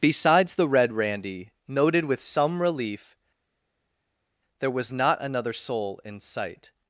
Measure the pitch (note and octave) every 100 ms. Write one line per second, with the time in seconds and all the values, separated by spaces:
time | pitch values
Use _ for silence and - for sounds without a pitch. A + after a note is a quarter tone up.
0 | D3+ - D#3+ E3+ F#3 - D#3+ C3+ A#2+ A2
1 | G#2+ G2+ G2 F#2 F2+ _ - C#3 D3+ E3
2 | D#3 B2+ - D3+ D3 F3 F3 D3+ A2+ G#2
3 | - _ _ _ _ _ _ _ _ _
4 | _ _ _ _ _ _ C3+ B2+ A#2+ B2+
5 | C3+ E3 C#3 B2+ A#2 A2+ - A#2 G2+ G2
6 | G#2+ G#2 - - F#2+ F2 - _